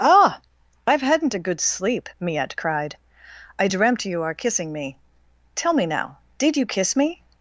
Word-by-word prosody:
"Ah! 370 +8 +7 0.5
I've 290 -1 +4
hadn't 295 -3 +2
a - - -2
good 180 -2 -4
sleep!" 220 +5 0
Miette 170 -4 -3
cried. 150 -2 -3 0.6
"I 195 - +4
dreamt 215 +4 +2
you 175 -3 -3
are 160 0 -3
kissing 180 -5 -2
me. 140 -3 -8 0.6
Tell 335 0 +1
me 280 - +2
now, 150 -3 -4 0.2
did 295 +2 +2
you 265 -4 +1
kiss 190 -3 0
me?" 300 +6 0
195 Hz, 170 wpm, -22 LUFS, -, 0.6 s, Ah